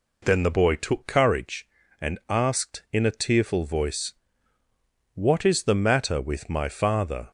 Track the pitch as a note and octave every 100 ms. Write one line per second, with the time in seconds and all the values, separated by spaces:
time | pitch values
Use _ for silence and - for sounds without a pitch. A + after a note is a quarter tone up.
0 | _ _ - F#2+ F2 F2 F2 D#2 - A#2+
1 | - C3+ B2+ D2 B1+ - - _ _ _
2 | D2+ F2 - G#2+ B2+ C3 - - _ A2
3 | A2+ - - A#2 A2 F#2+ D2+ D#2+ D2+ -
4 | - _ _ _ _ _ _ _ _ _
5 | _ - G#2+ E3 F#3+ F3 - G2+ G#2 C3
6 | - D2+ C2+ C#2+ - D#2+ D2 - G#2 G#2+
7 | F2 B1+ -